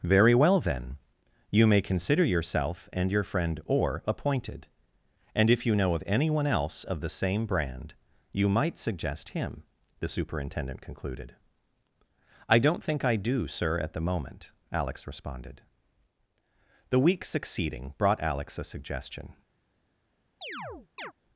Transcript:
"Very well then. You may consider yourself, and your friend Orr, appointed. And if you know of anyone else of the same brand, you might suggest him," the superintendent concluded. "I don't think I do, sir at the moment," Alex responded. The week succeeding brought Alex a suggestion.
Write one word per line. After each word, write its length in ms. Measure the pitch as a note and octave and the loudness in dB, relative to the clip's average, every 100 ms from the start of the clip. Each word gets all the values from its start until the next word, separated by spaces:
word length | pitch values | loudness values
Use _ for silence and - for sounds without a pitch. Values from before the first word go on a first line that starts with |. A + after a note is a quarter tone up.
"Very 300 | F2 F#2+ A2+ | 6 6 8
well 260 | A#2+ D#3 F#3+ | 6 6 4
then. 380 | F2+ B1+ B1 C2+ _ _ _ _ _ | 2 -2 -6 -12 _ _ _ _ _
You 160 | G#2 A2 | 4 6
may 140 | G#2 | 6
consider 420 | - F#2 - D#3 | 4 -2 2 2
yourself, 680 | D3+ F2 - D#2 C#2+ F2 - | 2 0 0 -2 -2 -6 -8
and 200 | - F#2 | -2 0
your 120 | G#2 | 0
friend 360 | G2 F#2+ E2 D#2 | 0 -2 -2 -4
Orr, 360 | - C3+ D2+ D2 - | -2 0 0 -2 -4
appointed. 600 | - C#3+ C3+ - C#2 - _ _ _ _ _ _ | -2 -2 -2 -4 -12 -16 _ _ _ _ _ _
And 140 | - A2 | 2 4
if 160 | A#2 | 4
you 100 | A#2+ | 4
know 200 | G#2 F#2+ | 2 4
of 80 | E2 - | 2 0
anyone 400 | G#2+ D#3 D3+ C#3+ | 0 2 0 2
else 380 | G2 D2 - | 0 0 -4
of 180 | - E2 | -4 -4
the 80 | D#2+ | -4
same 340 | - F#2+ G2+ | -2 0 0
brand, 500 | A2 F2+ C#2 B1+ - - _ _ _ | 0 -2 -2 -6 -12 -16 _ _ _
you 160 | - G3 | 0 4
might 300 | - A3+ - | 4 0 -2
suggest 520 | - F#2+ D2+ D2 - | -4 -2 -4 -6 -6
him," 340 | E3+ F#2+ D2+ - _ _ _ | -6 -6 -8 -16 _ _ _
the 100 | - | -6
superintendent 720 | - D#2 D#2 C#2 - C2+ C2+ | -4 -4 -4 -4 -4 -6 -8
concluded. 540 | - - D2 B1+ C2 - _ _ _ _ _ _ _ _ _ - - | -12 -10 -8 -8 -12 -18 _ _ _ _ _ _ _ _ _ -20 2
"I 100 | A#2 | 4
don't 240 | C#3 A#2+ | 4 0
think 220 | - D3+ | -4 -2
I 120 | C3 A2+ | 0 0
do, 300 | G#2+ C3 D2 | 0 -2 -2
sir 320 | - E2+ E2+ | -2 -2 0
at 140 | D#2+ | -2
the 80 | - | -2
moment," 520 | E2+ F2+ C2+ - - _ _ | -2 -2 -4 -12 -20 _ _
Alex 340 | E2+ C#2 C2 - | -4 -4 -6 -12
responded. 560 | C#2+ D2+ B1+ B1+ B1+ _ _ _ _ _ _ _ _ _ _ _ _ _ | -10 -10 -10 -12 -16 _ _ _ _ _ _ _ _ _ _ _ _ _
The 100 | B2+ | 4
week 260 | D3 F#3 | 4 2
succeeding 680 | - D3 - - D#2 A#1+ C2 - | -2 -4 -4 -2 -2 -4 -10 0
brought 240 | G2 F2+ | 2 2
Alex 360 | D#2 C#2+ C#2+ - | 0 -2 -4 -6
a 60 | |
suggestion. 720 | C#2+ D2 - C2+ - - D2 - _ _ _ _ _ _ _ _ _ _ C5+ G5+ E5 F4+ G3+ - - _ _ | -6 -8 -8 -8 -8 -12 -14 -18 _ _ _ _ _ _ _ _ _ _ -12 -10 -10 -12 -16 -16 -16 _ _